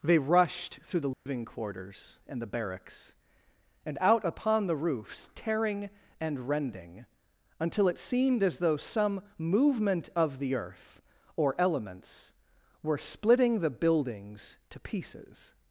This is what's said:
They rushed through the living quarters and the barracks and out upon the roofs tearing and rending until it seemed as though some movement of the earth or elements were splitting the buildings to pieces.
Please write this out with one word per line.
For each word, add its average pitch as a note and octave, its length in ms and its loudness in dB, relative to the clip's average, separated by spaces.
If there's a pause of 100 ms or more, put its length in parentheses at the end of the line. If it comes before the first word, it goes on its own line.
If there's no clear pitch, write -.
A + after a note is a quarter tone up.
They E3 140 6
rushed D#3 640 2
through F3 180 -2
the C#3 80 0
living B2+ 360 -6
quarters G2 800 -10
and B2+ 140 -6
the A2+ 60 -6
barracks G2 680 -8 (720)
and D3 160 -6
out A3 240 4
upon G#3+ 420 0
the E3+ 80 2
roofs C#3 600 -4
tearing G#3+ 540 -4 (300)
and C#3+ 280 -4
rending A2+ 580 -4 (540)
until F3+ 280 2
it F3 120 0
seemed B3+ 420 2
as F3+ 160 2
though D#3+ 200 2
some G3+ 440 -2 (160)
movement G#3 800 2
of D3 240 2
the C3 160 0
earth F#2+ 460 -8 (340)
or D3 240 2
elements A#2+ 760 -2 (480)
were D3+ 160 0
splitting A#3+ 600 4
the E3 100 2
buildings B2 880 0 (140)
to - 80 -16
pieces. - 760 -10 (160)